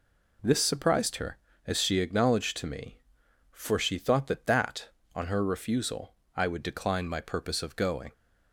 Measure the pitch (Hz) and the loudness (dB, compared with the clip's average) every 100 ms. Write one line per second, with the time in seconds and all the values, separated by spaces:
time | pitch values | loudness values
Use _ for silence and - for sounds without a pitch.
0 | _ _ _ _ 107 143 - 139 - 165 | _ _ _ _ 2 4 4 2 2 2
1 | - - - - _ _ - 92 - 95 | 0 -4 -8 -10 _ _ -4 0 2 2
2 | 87 101 127 113 - - 80 - - - | 2 2 4 4 0 -6 -6 -8 -10 -18
3 | _ _ _ _ _ - - 98 - 90 | _ _ _ _ _ -14 0 0 2 0
4 | - 131 139 - - 120 - - - _ | 2 2 2 -4 2 2 0 -6 -14 _
5 | _ 85 87 101 98 90 - 123 113 53 | _ -8 -2 0 0 -2 -2 -2 -2 -8
6 | - _ _ - 92 85 85 - 101 92 | -10 _ _ -2 -2 0 -6 -4 -2 0
7 | 87 82 - 87 - 82 80 - 95 73 | -2 -6 -4 -6 -4 -6 -6 -2 -2 -2
8 | - _ _ _ _ | -8 _ _ _ _